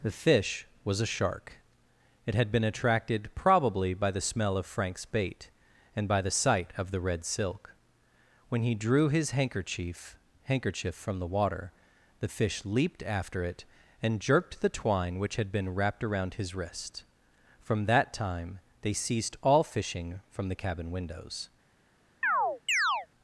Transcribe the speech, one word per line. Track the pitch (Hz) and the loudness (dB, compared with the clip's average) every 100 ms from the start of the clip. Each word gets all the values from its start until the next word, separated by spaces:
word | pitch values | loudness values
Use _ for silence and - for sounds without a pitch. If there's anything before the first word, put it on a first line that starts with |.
The | 110 | -4
fish | - 160 127 - - - _ | 0 4 4 4 -6 -10 _
was | 104 98 | -2 0
a | |
shark. | 113 - 95 - - - _ _ _ _ _ _ | 0 0 -2 -2 -14 -20 _ _ _ _ _ _
It | - | 0
had | 127 110 | 0 2
been | 113 | 2
attracted | 110 - 123 113 - 110 104 | 2 2 2 2 2 -2 -2
probably | - 190 190 127 95 92 | 0 4 6 4 2 0
by | 92 101 | 2 0
the | 95 | 0
smell | - 117 104 95 | -2 0 0 0
of | |
Frank's | - - 95 92 | -2 -4 -4 -4
bait, | - 113 92 - - _ _ _ _ | -4 -2 -2 -6 -20 _ _ _ _
and | - 101 | -4 2
by | 101 | 2
the | 95 | 2
sight | - 139 107 87 | 2 4 2 0
of | - 92 | -8 -4
the | 95 | -2
red | 90 85 | 0 -2
silk. | - - 98 - - - _ _ _ _ _ _ _ | -4 -2 -4 -4 -16 -20 _ _ _ _ _ _ _
When | 120 | 0
he | 117 | 0
drew | 110 110 135 156 | 0 4 4 4
his | 160 151 | 2 0
handkerchief | 131 131 - 87 - 87 87 - - _ _ | 0 0 -2 -6 -6 -6 -8 -14 -20 _ _
handkerchief | - 135 104 - 92 | -2 0 0 -2 -6
from | - - 95 | -4 -6 -4
the | 87 | -2
water, | 98 101 87 87 _ _ _ _ _ | 2 0 0 -10 _ _ _ _ _
the | 110 | -6
fish | - 107 - | 0 0 0
leaped | 98 110 175 - | -2 0 0 -2
after | 90 101 - 92 | -4 -4 -4 -4
it, | 87 87 - - - _ | -4 -6 -18 -20 -20 _
and | 113 110 | -2 0
jerked | - 156 - - | 4 2 2 -4
the | - | -2
twine | - 117 95 87 92 | 0 0 2 0 -2
which | 101 | -2
had | - 101 | -2 -2
been | 101 92 | -2 -2
wrapped | 92 101 - | 0 0 0
around | 113 98 92 | -2 -2 -2
his | - 95 | -4 -6
wrist. | 92 82 - - - - _ _ _ _ - | -4 -6 -8 -12 -14 -20 _ _ _ _ -20
From | - 110 | -2 0
that | 101 123 - | 6 4 4
time | - 104 87 85 95 _ _ | -4 -4 -4 -6 -10 _ _
they | 104 | -4
ceased | 101 - 117 - - | -4 -2 -2 -2 0
all | 135 147 | 4 4
fishing | 160 - - 90 85 92 _ | 4 -2 -4 -6 -8 -10 _
from | - 95 | -6 -4
the | |
cabin | 92 98 85 85 | -2 -4 -4 -4
windows. | 90 85 82 - - - _ _ _ _ _ _ _ - 1077 784 523 - - - - 659 _ | -6 -6 -10 -12 -12 -12 _ _ _ _ _ _ _ 0 2 0 -2 -2 2 2 0 -4 _